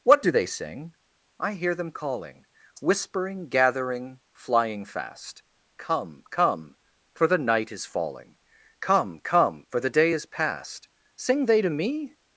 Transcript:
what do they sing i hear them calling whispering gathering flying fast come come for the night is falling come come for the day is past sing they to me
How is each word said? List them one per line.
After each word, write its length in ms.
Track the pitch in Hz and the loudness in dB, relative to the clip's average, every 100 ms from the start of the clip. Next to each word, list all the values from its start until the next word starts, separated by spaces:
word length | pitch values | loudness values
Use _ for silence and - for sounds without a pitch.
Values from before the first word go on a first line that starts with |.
what 180 | - 277 | 8 6
do 100 | 202 | 6
they 140 | 127 | 2
sing 500 | 92 - 78 107 165 _ _ _ _ _ | 0 -6 -8 -8 -12 _ _ _ _ _
i 140 | 196 | -8
hear 220 | 190 175 | -4 -4
them 160 | 175 170 | -2 -6
calling 540 | - 147 120 80 131 _ _ _ - | -6 -6 -4 -8 -16 _ _ _ -4
whispering 680 | 147 196 - 190 185 190 156 | 0 0 -2 -6 -6 -8 -2
gathering 720 | 127 127 131 127 123 127 131 _ | 2 2 2 -4 -6 -8 -16 _
flying 520 | _ - 117 113 104 | _ 0 2 2 -6
fast 580 | 98 - 60 - - - _ _ _ - | -8 -8 -8 -14 -18 -20 _ _ _ -18
come 480 | - 160 92 71 _ | -4 -4 -4 -14 _
come 460 | - 170 90 76 _ _ _ _ | 0 2 0 -8 _ _ _ _
for 120 | - 160 | 0 2
the 120 | 180 | 2
night 340 | 123 113 107 | 2 0 0
is 120 | 101 | -10
falling 540 | - 92 80 65 - _ _ _ _ _ | -6 -4 -4 -6 -18 _ _ _ _ _
come 400 | - 190 107 80 | 0 0 0 -8
come 460 | - 170 127 78 _ | 0 4 4 0 _
for 120 | 123 | -2
the 100 | 127 | 0
day 220 | 151 165 | 2 2
is 140 | 160 - | 0 -6
past 640 | - 156 76 - - _ _ _ - | -4 -4 -4 -12 -18 _ _ _ -8
sing 300 | - 277 240 | 0 2 4
they 160 | 220 | 4
to 80 | 190 | 4
me 440 | 147 196 302 277 _ _ | 0 -2 -4 -8 _ _